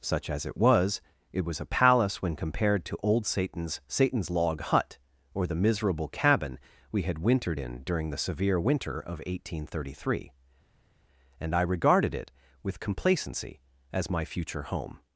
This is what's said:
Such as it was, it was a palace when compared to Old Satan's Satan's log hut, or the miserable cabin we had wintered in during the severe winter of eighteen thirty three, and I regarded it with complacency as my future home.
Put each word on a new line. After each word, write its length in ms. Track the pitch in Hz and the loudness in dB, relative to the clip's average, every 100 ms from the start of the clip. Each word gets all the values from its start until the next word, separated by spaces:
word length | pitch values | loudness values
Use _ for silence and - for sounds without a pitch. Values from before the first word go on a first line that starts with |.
Such 280 | - 78 - | 0 -2 -2
as 160 | 73 | -4
it 120 | 78 - | -4 2
was, 440 | 120 110 95 - _ _ _ | 6 6 4 -2 _ _ _
it 140 | 92 | -4
was 160 | 85 80 | -2 -4
a 40 | |
palace 560 | 87 - 127 127 101 - | -4 4 6 6 4 0
when 140 | 90 | -2
compared 480 | 78 80 - 107 101 | -2 -2 0 2 2
to 120 | - - | -2 -2
Old 240 | 104 113 | 2 2
Satan's 540 | 107 - 95 85 82 - _ | 2 -2 -2 -2 -6 -6 _
Satan's 420 | - 139 120 90 | 2 2 2 0
log 300 | 87 85 80 | 2 2 0
hut, 380 | - 147 - - _ _ _ | 2 2 2 -12 _ _ _
or 140 | - 87 | -2 0
the 80 | |
miserable 540 | 80 104 107 104 80 78 | 2 2 2 0 0 -4
cabin 500 | - 147 127 71 64 - - _ | 2 2 4 0 -8 -16 -20 _
we 120 | 107 | -2
had 160 | 82 80 | 0 0
wintered 400 | 95 131 92 76 | 2 2 2 -2
in 260 | 64 60 | -4 -6
during 260 | 65 85 78 | -2 -2 -2
the 80 | 73 | -4
severe 420 | - 78 98 90 | -4 0 0 2
winter 400 | 92 147 - 64 | 2 0 -2 -8
of 220 | - 80 - | -8 -8 -6
eighteen 420 | 92 - 82 73 | -6 -6 -6 -4
thirty 320 | 80 69 69 | -6 -6 -6
three, 320 | 135 110 - _ _ _ _ _ _ _ _ _ _ _ | -4 -4 -6 _ _ _ _ _ _ _ _ _ _ _
and 160 | 82 | -2
I 60 | 85 | 0
regarded 540 | 87 90 139 185 107 | 2 2 4 4 2
it 160 | 65 50 _ _ _ | -4 -8 _ _ _
with 160 | 98 - | -8 -6
complacency 840 | - 92 185 185 - - - - _ _ _ | -6 -2 0 0 -4 -8 -10 -14 _ _ _
as 160 | 92 90 | -4 -2
my 160 | 87 | -2
future 380 | 80 - 82 78 | -2 -4 -4 -6
home. 380 | 73 82 52 - _ | -4 -6 -6 -12 _